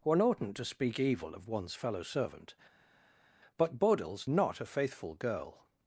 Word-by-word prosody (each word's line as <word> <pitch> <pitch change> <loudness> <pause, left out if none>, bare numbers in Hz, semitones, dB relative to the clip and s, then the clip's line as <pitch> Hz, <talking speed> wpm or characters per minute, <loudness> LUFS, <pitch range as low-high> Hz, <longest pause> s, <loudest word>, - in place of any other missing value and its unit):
One 155 +3 +5
oughtn't 200 - +3
to 125 - -5
speak 125 0 -1
evil 130 -2 +1
of 95 -1 -16
one's 105 -6 -4
fellow - - -3
servant, - - -4 1.0
but 165 0 +2
Bodil's 205 - +3
not 175 +9 +3
a - - -5
faithful 135 - -3
girl. 80 - -5
135 Hz, 155 wpm, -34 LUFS, 110-165 Hz, 1.0 s, One